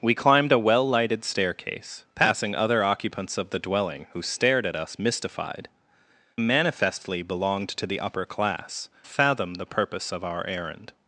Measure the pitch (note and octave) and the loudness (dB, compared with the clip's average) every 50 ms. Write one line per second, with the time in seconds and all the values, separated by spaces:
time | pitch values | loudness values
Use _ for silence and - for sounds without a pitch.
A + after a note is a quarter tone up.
0 | - A2+ A#2 - - C#3 C3+ C#3+ C#3+ C#3+ C#3 A#2+ G#2+ A2 A2 B2 C3 C3+ B2+ A#2 | 4 2 2 4 6 6 6 6 6 6 4 4 6 6 4 4 4 4 2 2
1 | A#2 A2 A2+ A2 - - - G#2 F#2+ F2+ E2+ - - - - - - - - - | 2 2 0 -2 -4 -4 -2 0 0 0 -2 -4 -8 -10 -10 -10 -12 -16 -18 -18
2 | - _ _ - - - - - - G#2 G2 - A2 A2 A#2+ A2+ G2+ G2 G2+ - | -20 _ _ 2 4 4 4 0 -2 -4 0 0 2 2 4 4 4 2 2 0
3 | - G#2 - - F#2+ - - - F#2 - - F2+ - F#2 F#2+ G2+ G2+ F2 D2 C#2 | -2 -6 -4 -6 -8 -4 -4 -4 -4 -2 -4 -4 -2 0 0 0 0 0 -4 -8
4 | D#2 - - F2 E2+ - - - B2 B2+ C3 B2+ G#2+ F2+ D#2 D#2 D#2+ - - - | -14 -10 -10 -8 -6 -6 -2 2 2 4 4 2 0 -2 -4 -4 -6 -6 -6 0
5 | G2+ A#2 A2+ - - F#2 - - E2 - - - D#2 - _ _ _ _ _ _ | 0 0 0 0 -6 -6 -6 -6 -8 -8 -8 -12 -14 -18 _ _ _ _ _ _
6 | _ _ _ _ _ _ _ - A2+ A2+ B2+ D3 E3 E3+ - - - F#2+ - - | _ _ _ _ _ _ _ -2 0 2 2 2 2 0 2 2 0 0 0 -4
7 | - - F#2 F2 E2+ F2 F#2 F2+ F#2+ G2 G2 G2 G2+ - - - G#2+ F#2 G2 D#2+ | -6 -4 -4 -4 -2 -4 -2 0 0 0 0 0 -2 -6 -6 -6 -4 -4 -4 -4
8 | - G2 - F#2+ F2+ _ - - G#2 G#2 F2 E2 - - - - - - _ _ | -4 -4 -4 -6 -6 _ -2 -2 -2 -2 -2 -4 -8 -10 -12 -12 -12 -12 _ _
9 | - - - - C#3 C#3+ C#3 A#2 F#2+ F2+ F2+ F2 F#2 - - - G2+ - - F#2 | -20 -6 0 2 2 4 2 0 -2 -4 -4 -10 -10 -4 0 -2 0 0 -4 -8
10 | - - F#2+ F2 F2+ F2 E2+ E2+ - - F#2+ F2+ E2+ D#2 D#2 - G#2 A2 _ _ | -6 -6 -6 -6 -4 -4 -4 -4 -4 -4 -4 -4 -6 -6 -10 -12 -16 -20 _ _
11 | _ | _